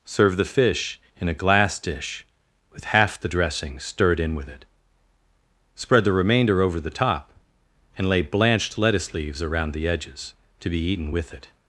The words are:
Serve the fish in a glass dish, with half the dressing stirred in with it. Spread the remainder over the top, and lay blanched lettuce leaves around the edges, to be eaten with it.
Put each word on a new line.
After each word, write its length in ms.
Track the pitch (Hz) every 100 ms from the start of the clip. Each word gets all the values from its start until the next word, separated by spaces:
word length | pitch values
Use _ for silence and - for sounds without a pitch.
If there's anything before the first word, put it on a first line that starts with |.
Serve 300 | - - 101
the 100 | 92
fish 540 | 90 - 120 85 - - _ _
in 100 | 87
a 40 |
glass 460 | 76 92 101 101 -
dish, 460 | - 71 - - - _ _ _ _
with 140 | -
half 340 | - 107 104 -
the 100 | 87
dressing 500 | 87 82 - 76 67
stirred 400 | - - 92 82
in 160 | 82
with 140 | 78 71
it. 160 | - - _ _ _ _ _ _ _ _ _ _
Spread 300 | - - 123
the 80 | 101
remainder 480 | 95 92 120 117 92
over 180 | 95 85
the 100 | 78
top, 420 | - 127 73 - _ _ _ _ _ _ -
and 120 | 95
lay 120 | 92
blanched 560 | 87 101 113 110 - -
lettuce 360 | 110 101 -
leaves 300 | 85 76 73
around 300 | 82 82 78
the 140 | 76 80
edges, 460 | 85 - - - _ _ _
to 100 | -
be 100 | 85
eaten 340 | 85 95 76
with 220 | 82 82
it. 160 | - - _